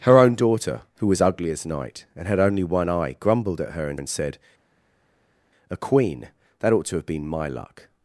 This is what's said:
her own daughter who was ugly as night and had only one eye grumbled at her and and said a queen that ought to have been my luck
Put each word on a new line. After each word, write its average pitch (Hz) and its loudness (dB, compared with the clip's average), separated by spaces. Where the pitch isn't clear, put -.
her 127 8
own 127 8
daughter 113 -2
who - -4
was 95 2
ugly 87 2
as 76 -8
night 71 -8
and 85 -10
had 101 0
only 98 2
one 87 0
eye 82 -2
grumbled 101 0
at 76 -6
her 78 -6
and 71 -8
and 69 -12
said 71 -6
a 92 -6
queen 95 0
that 113 2
ought 90 0
to 92 -8
have 78 -6
been 76 -6
my 78 -6
luck - -12